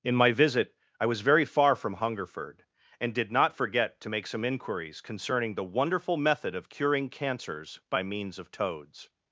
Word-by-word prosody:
In 125 0 +1
my 125 0 +7
visit 135 +2 +3 0.2
I 110 - +1
was 115 -2 0
very 150 +5 +6
far 145 -2 +5
from 100 - -6
Hungerford, 115 -1 -6 0.4
and 120 -1 -1
did 115 -2 -1
not - - +5
forget - - 0
to - - -9
make 110 -2 -3
some 115 +1 -4
inquiries 120 - -5
concerning 115 0 -3
the - - -3
wonderful 165 - 0
method 150 0 +1
of - - -8
curing 140 -2 0
cancers 125 - -6
by 95 - +1
means 100 -1 -7
of - - -14
toads. 75 -1 -6
120 Hz, 180 wpm, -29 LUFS, 105-140 Hz, 0.4 s, my